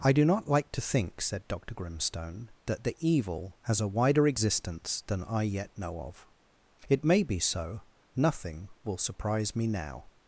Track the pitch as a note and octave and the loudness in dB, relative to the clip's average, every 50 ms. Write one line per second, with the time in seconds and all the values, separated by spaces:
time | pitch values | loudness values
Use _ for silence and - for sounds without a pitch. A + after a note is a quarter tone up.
0 | - C3+ C3+ D3 D3 D#3+ F#3+ A3 - - C#3+ D3 - _ - - - - - C3 | 4 6 6 6 6 4 4 2 2 2 2 2 2 _ -6 -6 -4 0 0 0
1 | F#2 E2+ - - - - G#2+ F2+ - _ - E2 - - A2 - F#2 E2+ E2 D#2+ | 0 0 -4 -2 -2 -2 -2 -4 -6 _ -8 -8 -8 -12 -10 -10 -8 -8 -4 0
2 | - - - E2+ E2 E2 E2+ G#2+ A#2+ - - _ _ - G#2 - - B2 - - | 0 0 0 -2 -8 -8 -8 -10 -12 -14 -18 _ _ -4 -4 -2 -2 -6 -4 0
3 | D#3+ E3 E3+ C#3+ G#2+ F#2+ E2+ D#2+ F2 F#2 - _ _ - A2 - G#2+ G2+ G2 A2+ | 2 2 2 2 2 0 -6 -6 -8 -10 -14 _ _ 0 0 2 2 0 2 2
4 | B2 C3+ C#3+ D3 D3 D3+ C3 G#2+ G#2+ G#2+ - - - F#2 E2 D#2+ - - - - | 4 4 4 4 4 4 2 2 2 2 2 0 -2 -4 -8 -8 -6 -6 -6 -6
5 | - - G#2 F#2 F2+ - A2+ A2 G#2+ G#2+ G2 G2 G2+ - _ - F#2+ E2+ E2+ E2 | -4 -4 -4 -4 -4 -2 -2 0 0 0 -2 -4 -6 -8 _ -10 -8 -8 -8 -8
6 | C#2+ - - - - _ _ _ _ _ _ _ _ _ _ _ - - C3+ C#3 | -10 -12 -14 -16 -20 _ _ _ _ _ _ _ _ _ _ _ 0 0 0 2
7 | - D#3 F3 G#3 F#3+ C3 G2+ E2+ - - - F2+ D#2+ E2 G#2 G#2+ - - _ _ | 4 4 4 4 2 0 0 2 2 2 2 0 -4 -6 -10 -12 -14 -18 _ _
8 | _ _ _ B2 C#3+ E3 - - - E2+ D#2 D#2+ F#2+ G2+ - _ - A2 F#2+ - | _ _ _ 2 2 2 2 0 -8 -10 -10 -10 -14 -16 -18 _ -6 -6 -2 0
9 | - - G#2 - - G#2+ G#2+ A2 G#2+ - - A2+ A2+ A2+ G#2+ F#2 D#2 D2 C2 A#1 | -2 -2 -2 -4 -2 0 0 2 0 0 0 0 -2 0 -2 -2 -4 -6 -10 -12
10 | - - _ _ _ | -14 -18 _ _ _